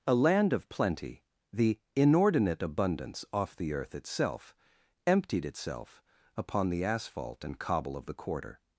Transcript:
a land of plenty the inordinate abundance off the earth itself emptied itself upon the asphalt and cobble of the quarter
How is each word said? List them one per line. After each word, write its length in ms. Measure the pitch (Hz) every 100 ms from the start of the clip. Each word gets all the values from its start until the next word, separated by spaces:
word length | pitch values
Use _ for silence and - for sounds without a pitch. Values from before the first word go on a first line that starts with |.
| -
a 80 |
land 360 | 123 147 196 208
of 160 | 113 -
plenty 560 | - 104 80 65 62 _ _ _
the 260 | 101 113 107 _
inordinate 680 | - 143 160 202 160 98 82
abundance 600 | 85 76 95 82 67 - -
off 240 | 101 98
the 180 | - 82
earth 200 | 71 65
itself 600 | 73 - - 117 62 - _ _ _ _ _
emptied 400 | - 196 - 92
itself 560 | 73 - - 62 55 - _ _ _
upon 340 | - - 104 95
the 140 | 87
asphalt 640 | 95 113 - - 60 60
and 140 | 76 71
cobble 380 | - 85 69 69
of 100 | -
the 80 |
quarter 460 | 76 - 78 55 52 _